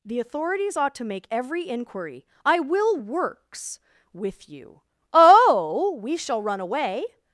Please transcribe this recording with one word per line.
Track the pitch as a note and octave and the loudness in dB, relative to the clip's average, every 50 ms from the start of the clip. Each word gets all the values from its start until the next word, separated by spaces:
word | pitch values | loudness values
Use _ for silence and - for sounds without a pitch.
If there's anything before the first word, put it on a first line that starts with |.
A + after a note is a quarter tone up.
| _ | _
The | G#3 A#3 A#3+ | -6 -6 -6
authorities | A3+ A#3+ - D4 D#4 E4+ F#4+ G4 G4+ G4+ - | -6 -6 -6 -4 -4 -2 -2 -2 -4 -4 -2
ought | D#4+ C#4+ C#4 C#4 | -2 -2 -2 _
to | - A#3+ | -6 -8
make | G#3+ G3 F#3+ - _ | -8 -8 -10 -8 _
every | A3+ A#3 B3+ B3+ D#4+ F4 F4 C#4 | -6 -4 -4 -4 -6 -6 -6 -6
inquiry.... | A#3+ A#3+ A#3+ - - G3 F3 D#3 B2+ B2+ _ _ _ _ _ | -8 -8 -8 -8 -10 -10 -10 -10 -12 -16 _ _ _ _ _
I | C#4+ E4 F4 | 0 0 0
will | D4+ C4+ E4+ G4+ G#4+ A4+ G#4 | 0 0 0 0 2 0 0
works | D4 G#3+ G3+ C4 F4+ D#4+ - - _ _ _ - - - - - _ _ _ _ _ _ _ | -2 -4 -6 -4 -4 -4 -4 -6 _ _ _ -18 -16 -14 -14 -16 _ _ _ _ _ _ _
with | - F3 G3+ G3 F#3+ _ - - | -12 -8 -8 -8 -8 _ -20 -20
you. | D3+ C#3 - - - _ _ _ _ _ _ _ | -20 -20 -20 -20 -20 _ _ _ _ _ _ _
Oh, | - D#4+ E4 E4 F#4+ A4 B4 A4 C4+ G3 E3 D#3 E3 A#3+ F#4 G4+ F4 A#3 | 6 8 10 10 10 10 8 6 4 2 0 -2 -2 -2 -2 -2 -4 -6
we | G3 B3 E4 | -6 -6 -6
shall | E4 - - B3 A3 | -6 -4 -6 -6 -4
run | G#3 G#3+ G3+ F#3+ | -4 -4 -6 -6
away | F#3 F3 A3 D4 C#4+ G3+ F#3 B3 F#4 B4+ _ _ _ _ | -6 -4 -4 -2 -2 -2 -4 -6 -8 -10 _ _ _ _